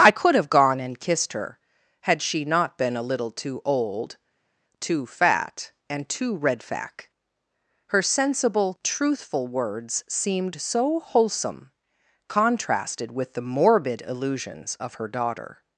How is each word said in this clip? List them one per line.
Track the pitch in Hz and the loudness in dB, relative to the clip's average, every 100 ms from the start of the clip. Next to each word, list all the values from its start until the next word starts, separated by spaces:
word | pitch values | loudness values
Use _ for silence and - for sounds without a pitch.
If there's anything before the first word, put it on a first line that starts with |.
I | 226 | 6
could | - 359 | 6 4
have | 277 147 | 4 4
gone | 147 135 131 | 6 6 2
and | 127 123 | -6 -8
kissed | - 165 - | -2 -2 -2
her | 110 98 - _ _ _ _ | -4 -8 -12 _ _ _ _
had | - 160 | 0 0
she | - 160 | 0 -4
not | 147 165 160 - | 2 2 2 0
been | 127 120 | -2 0
a | |
little | 120 131 117 | -2 -2 -2
too | - 143 131 | -6 -8 -4
old, | - 135 110 101 120 - _ _ _ _ _ _ | 0 0 0 -4 -8 -12 _ _ _ _ _ _
too | - 165 123 | -4 -4 -4
fat, | - 175 90 - - - _ _ | 2 2 2 -2 -12 -18 _ _
and | 143 143 | -8 -6
too | - 254 185 | -6 -4 0
red | 143 120 | 0 0
fac; | - 76 - - - _ _ _ _ _ _ _ _ | -6 -8 -8 -16 -20 _ _ _ _ _ _ _ _
her | 196 | -2
sensible, | 180 - 277 269 240 208 190 185 | 0 0 0 2 2 2 0 -2
truthful | - - 294 285 - 147 123 | -8 -2 -2 -2 -4 -4 -2
words | 127 117 107 117 - _ | -2 -2 -6 -6 -8 _
seemed | - 202 185 185 170 | -4 -2 -2 -2 -6
so | - 233 269 320 | -4 0 0 0
wholesome, | - 240 226 - 117 71 135 _ _ _ _ _ _ | 2 2 4 0 -6 -8 -18 _ _ _ _ _ _
contrasted | 208 226 220 - 107 104 - 117 | 2 2 0 0 -2 -2 -8 -6
with | 123 131 | -4 -4
the | - | -6
morbid | 123 127 190 220 131 113 | -4 4 6 6 2 -6
illusions | - 127 135 135 101 78 - - | -8 -4 -4 -4 -8 -12 -12 -10
of | 123 | -10
her | - 110 | -8 -8
daughter. | 123 120 113 50 - _ | -4 -4 -4 -12 -18 _